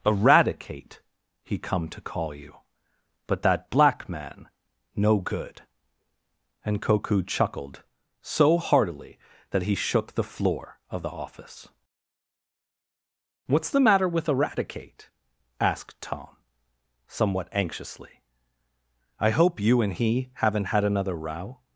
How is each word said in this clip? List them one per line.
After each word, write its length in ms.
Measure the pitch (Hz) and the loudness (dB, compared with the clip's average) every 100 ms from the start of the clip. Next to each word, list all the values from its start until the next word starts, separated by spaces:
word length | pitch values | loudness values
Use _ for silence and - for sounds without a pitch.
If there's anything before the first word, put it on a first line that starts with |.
"Eradicate, 960 | 107 101 113 156 113 82 - 71 - - _ _ _ _ | 2 4 6 6 4 -2 -10 -12 -12 -20 _ _ _ _
he 140 | - 101 | -6 -6
come 300 | - 92 82 | 0 -2 -2
to 120 | - | -8
call 320 | - 87 80 | -8 -6 -6
you, 240 | 73 73 - _ _ _ _ _ _ - | -6 -14 -20 _ _ _ _ _ _ -4
but 160 | 92 | 2
that 260 | 98 90 _ | 2 2 _
black 400 | 139 147 - - | 4 4 2 -8
man 400 | 80 73 - - _ _ _ _ | -8 -8 -14 -20 _ _ _ _
no 240 | - 107 107 | 0 4 4
good!" 420 | 90 95 73 - - _ _ _ _ _ _ _ _ _ | 0 -6 -6 -14 -20 _ _ _ _ _ _ _ _ _
and 160 | 107 104 | -4 -2
Koku 400 | - 107 - 101 | 2 0 2 0
chuckled 640 | 92 - 110 - 69 - _ _ _ _ | 0 0 0 0 -10 -14 _ _ _ _
so 380 | - - 147 170 | -10 4 4 4
heartily 600 | - 143 98 73 67 - _ - _ | 4 2 2 -4 -14 -20 _ -20 _
that 120 | 98 | -2
he 120 | 92 | 0
shook 380 | 101 - - - | -2 2 0 0
the 100 | - | -4
floor 560 | 104 - 95 73 - - _ | -4 0 0 0 -8 -20 _
of 140 | 92 | -8
the 100 | 82 | -8
office. 560 | 80 69 - - - - _ _ _ _ _ _ _ _ _ _ _ _ _ _ _ _ _ - | -8 -10 -12 -18 -20 -20 _ _ _ _ _ _ _ _ _ _ _ _ _ _ _ _ _ -2
"What's 240 | 151 - | 0 2
the 100 | 277 | 2
matter 260 | 247 196 185 | 4 4 2
with 220 | 170 160 | -2 0
Eradicate?" 800 | 131 147 - 101 - 69 - - _ _ _ _ _ | 0 0 -2 -6 -10 -16 -20 -20 _ _ _ _ _
asked 420 | 101 80 - _ | -2 -2 -12 _
Tom, 360 | - 73 - _ _ _ _ _ _ _ _ | -10 -8 -10 _ _ _ _ _ _ _ _
somewhat 400 | - 104 92 - | -2 -2 -2 -2
anxiously. 720 | 101 90 - - - - _ _ _ _ _ _ _ _ _ _ _ | -2 -4 -6 -14 -16 -20 _ _ _ _ _ _ _ _ _ _ _
"I 120 | 107 | 0
hope 280 | 110 180 170 | 2 2 2
you 220 | 104 123 | 2 4
and 120 | 104 | 2
he 380 | 90 117 120 127 | 0 0 0 -4
haven't 300 | - 110 104 | -2 0 0
had 200 | 98 107 | 0 0
another 300 | 101 101 95 | 2 0 -2
row?" 460 | 82 78 80 98 131 _ | -4 -6 -6 -10 -14 _